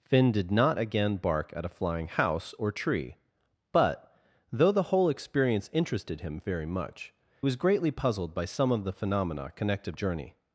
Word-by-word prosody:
Finn 130 -2 +6
did 100 -4 -1
not 115 +5 +5
again 105 -2 0
bark 80 -3 -1
at 85 - -6
a - - -4
flying 85 -3 -4
house - - 0
or 105 -1 -2
tree; 65 -10 -2 0.6
but, - - +2 0.4
though 165 +6 +6
the 200 -2 +3
whole 185 -1 +4
experience 135 -7 0
interested 100 - -2
him 75 -1 -7
very 90 -6 -4
much, 90 +1 -7 0.3
was 135 -2 +1
greatly 175 +2 +3
puzzled 105 - -2
by 85 - -2
some 130 - +1
of 110 -4 0
the 95 - -3
phenomena 95 -9 -3
connected 100 -2 -3
journey. 90 - -4
100 Hz, 170 wpm, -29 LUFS, 85-130 Hz, 0.6 s, Finn